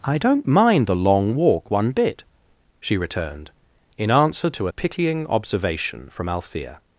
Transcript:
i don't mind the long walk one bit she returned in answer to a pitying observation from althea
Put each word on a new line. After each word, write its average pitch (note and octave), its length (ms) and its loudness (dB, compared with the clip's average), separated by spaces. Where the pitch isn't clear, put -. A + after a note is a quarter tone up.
i C#3+ 140 -2
don't C4+ 300 2
mind E3+ 400 4
the F#2 80 2
long G2 400 4
walk C#3 340 2
one G#2 220 0
bit A#3 320 -2
she - 180 -2
returned D#2 540 -6
in G#2+ 140 -2
answer D3+ 400 2
to G2 180 -4
a F#2 40 -2
pitying D#3+ 600 -4
observation - 800 -4
from F2 200 -8
althea E2+ 520 -8